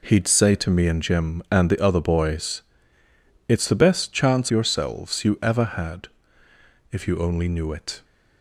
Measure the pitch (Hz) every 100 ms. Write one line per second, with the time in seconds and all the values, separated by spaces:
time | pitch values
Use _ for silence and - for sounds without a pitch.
0 | - 104 87 - 104 101 - 87 87 82
1 | - 87 80 85 - 98 87 98 101 90
2 | 82 82 78 78 - - _ _ _ _
3 | _ _ _ _ - 117 - 107 170 180
4 | - - 135 131 127 113 113 - 71 55
5 | - - 104 104 113 117 110 - 82 85
6 | - _ _ _ _ _ _ _ _ 98
7 | - 85 87 85 87 85 78 76 - -
8 | _ _ _ _